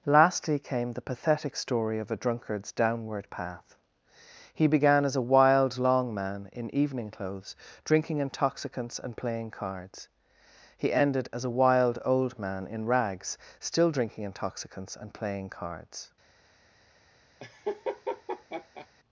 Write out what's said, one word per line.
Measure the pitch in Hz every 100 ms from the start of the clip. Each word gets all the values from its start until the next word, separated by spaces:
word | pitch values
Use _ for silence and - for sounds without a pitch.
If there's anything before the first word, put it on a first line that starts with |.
| -
Lastly | 147 170 - - 147
came | - 127 120
the | 117 -
pathetic | 123 - 151 143
story | - - 120 110 110
of | 110
a |
drunkard's | 107 123 117 - 107 -
downward | - 113 117 110 107 -
path. | - 90 90 _ _ _ _ _ _ - - -
He | -
began | 156 147 143 143
as | 143
a | 131
wild | 120 131 135 135 135 120
long | 127 131 127
man | 104 98 101 101
in | - 117
evening | 139 147 131 107
clothes | - 95 98 - - - -
drinking | - 156 151 151
intoxicants | 139 - 135 - 131 - 120 -
and | 131
playing | 117 123 117 113
cards, | - 98 95 92 - - _ _ _ _ - -
he | _ 147
ended | 127 143 131 123
as | 120
a | 127
wild | 120 127 127 123 120
old | - 131 127 113
man | 98 95
in | 87 110 110
rags | 127 107 95 - - - -
still | - - 170
drinking | 143 110 -
intoxicants | 101 - 98 - - - 92
and | - 104
playing | - 104 101 95
cards. | - 87 82 85 - - _ _ _ _ _ _ _ _ _ _ _ _ _ - - 415 415 - - - - - 381 _ 339 - - - _ _